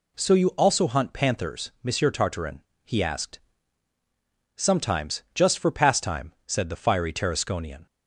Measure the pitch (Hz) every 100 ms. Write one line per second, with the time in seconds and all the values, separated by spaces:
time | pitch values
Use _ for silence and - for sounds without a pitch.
0 | _ - - 190 180 - 185 - 165 135
1 | 120 - 135 117 82 60 - _ 120 -
2 | - - 98 - 78 76 _ _ _ 113
3 | 85 71 - - _ _ _ _ _ _
4 | _ _ _ _ _ - - 185 117 82
5 | 76 - _ - 180 - 170 - 143 -
6 | - 76 73 _ - - 85 85 - 95
7 | 85 - 95 80 - 87 78 67 - _